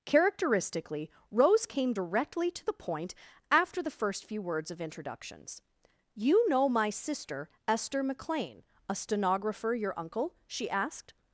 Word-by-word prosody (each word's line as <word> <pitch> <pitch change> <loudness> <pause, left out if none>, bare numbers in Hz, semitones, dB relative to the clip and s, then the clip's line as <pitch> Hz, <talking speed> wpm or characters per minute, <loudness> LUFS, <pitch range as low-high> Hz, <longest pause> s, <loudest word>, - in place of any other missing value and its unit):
Characteristically, 205 - +2 0.2
Rose 315 - +6
came 260 - 0
directly 230 - 0
to - - -11
the 430 - 0
point 170 +1 -6 0.4
after 350 +3 +5
the 315 - -3
first 210 -7 -3
few 215 -1 -6
words 165 -2 -4
of 175 - -11
introductions. 160 -1 -10 0.5
"You 340 - +5
know 270 0 +5
my 220 -3 +3
sister, 200 - -6 0.2
Esther 230 +5 +1
McLean, 270 +1 -4 0.2
a 195 - -2
stenographer 210 +3 0
your 205 -5 -2
uncle?" 220 - -4
she - - -4
asked. - - -3
225 Hz, 140 wpm, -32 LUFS, 185-295 Hz, 0.5 s, Rose